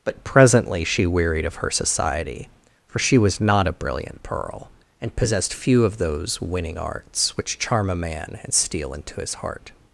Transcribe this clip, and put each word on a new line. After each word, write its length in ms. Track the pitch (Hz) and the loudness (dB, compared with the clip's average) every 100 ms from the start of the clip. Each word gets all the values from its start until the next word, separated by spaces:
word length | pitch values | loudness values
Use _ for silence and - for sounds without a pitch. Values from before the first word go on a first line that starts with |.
But 200 | - - | -8 -10
presently 600 | - 135 131 120 - 90 | 2 8 8 8 2 -4
she 220 | 80 - | -2 0
wearied 400 | 87 87 82 80 | 2 2 2 0
of 100 | 78 | -2
her 140 | - - | -4 -4
society, 800 | - - - 80 76 78 - - _ _ _ _ | -2 -2 0 -2 -2 -6 -10 -14 _ _ _ _
for 120 | 117 | -4
she 200 | - 131 | 4 6
was 220 | 101 - | 6 4
not 280 | 107 101 90 | 4 4 2
a 40 | |
brilliant 500 | 80 69 64 - - | -2 -6 -6 -8 -14
pearl, 480 | - - - - - - _ _ | -8 -6 -6 -12 -16 -20 _ _
and 120 | 117 | -8
possessed 400 | - 113 104 - | -2 0 0 -2
few 300 | - - 123 | -4 4 4
of 140 | 110 110 | 4 2
those 420 | 82 76 87 - | -2 -2 -4 -6
winning 380 | 85 90 82 82 | -4 -4 -4 -6
arts 580 | 80 - - - - - | -8 -8 -8 -4 -4 -4
which 220 | - - | -6 -6
charm 320 | - 117 98 | -2 0 0
a 60 | 90 | -2
man 420 | 85 78 - - | -4 -6 -10 -12
and 100 | - | -2
steal 400 | - - 82 69 | -2 -2 -4 -6
into 260 | 71 - - | -8 -10 -10
his 140 | - | -8
heart. 380 | - - - - - _ | -8 -8 -10 -16 -20 _